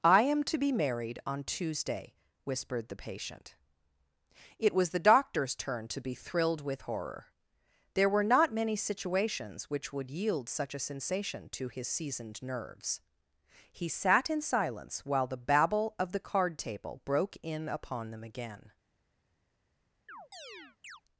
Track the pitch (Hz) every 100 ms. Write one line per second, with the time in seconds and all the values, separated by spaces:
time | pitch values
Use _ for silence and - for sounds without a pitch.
0 | 170 190 262 294 285 285 277 247 143 120
1 | 117 120 - 139 139 - 165 151 - 104
2 | - _ _ _ - 131 - 123 110 98
3 | - 98 - - - - _ _ _ _
4 | _ _ _ - - - 220 185 180 180
5 | 185 240 - 165 131 - - 123 113 135
6 | 127 123 - 175 165 165 143 135 - 104
7 | 76 - - _ _ _ _ _ _ -
8 | 196 208 208 254 311 220 226 214 - 202
9 | 180 185 214 - 107 85 - 143 - 139
10 | 127 156 214 160 120 - 139 143 - 139
11 | - 185 202 117 78 - 127 127 120 -
12 | 151 - 113 107 131 127 71 98 - -
13 | _ _ _ _ _ - - - 170 -
14 | 190 214 269 311 302 233 160 104 67 -
15 | 139 139 127 127 120 143 165 214 220 -
16 | 185 190 - 196 180 156 135 104 80 -
17 | - 139 196 - 160 156 156 135 - 123
18 | 113 110 113 117 117 104 110 _ _ _
19 | _ _ _ _ _ _ _ _ _ _
20 | - 1077 605 740 554 403 285 226 - 906
21 | _